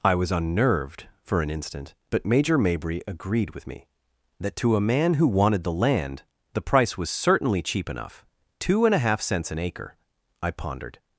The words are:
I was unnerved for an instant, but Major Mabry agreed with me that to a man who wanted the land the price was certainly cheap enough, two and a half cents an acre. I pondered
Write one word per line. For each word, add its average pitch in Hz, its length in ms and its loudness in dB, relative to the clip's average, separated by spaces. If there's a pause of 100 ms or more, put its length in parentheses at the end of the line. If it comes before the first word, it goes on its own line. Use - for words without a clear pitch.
I 95 120 4
was 90 160 0
unnerved 85 720 0 (160)
for 87 200 0
an 76 80 -2
instant, 73 440 -8 (160)
but - 140 -2
Major 147 340 2
Mabry 85 480 0
agreed 98 480 -4
with 71 120 -12
me - 200 -12 (540)
that 98 180 -6
to 113 180 2
a 104 100 2
man 151 280 2
who 147 140 4
wanted 101 360 4
the 87 100 -2
land 85 480 0 (320)
the 101 80 -2
price 131 340 2
was 85 140 -4
certainly 123 520 2
cheap - 280 -4
enough, 58 340 -10 (360)
two 220 260 2
and 214 80 4
a 180 40 2
half 113 220 0
cents 87 320 -4
an 78 60 -4
acre. 85 400 -8 (440)
I 85 100 -2
pondered 65 480 -8 (180)